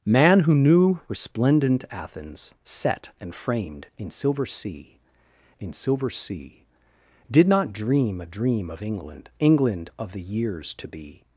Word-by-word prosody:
Man 150 - +7
who 160 -2 +4
knew 170 +6 +5
resplendent 130 +2 +2
Athens, 75 0 -11
set - - 0
and 85 -1 -12
framed 100 - -6
in - - -10
silver 140 -1 0
sea - - -4 0.6
in - - -10
silver 135 -1 -1
sea, 90 -11 -6 0.7
Did 165 +4 +7
not 195 - +2
dream 110 -4 -1
a - - -12
dream 105 0 -3
of 80 +5 -13
England 95 -9 -9
England 130 - +2
of 110 -5 -10
the 100 - -9
years 100 -4 -5
to - - -12
be! 75 -2 -17
115 Hz, 145 wpm, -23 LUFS, 90-140 Hz, 0.7 s, Man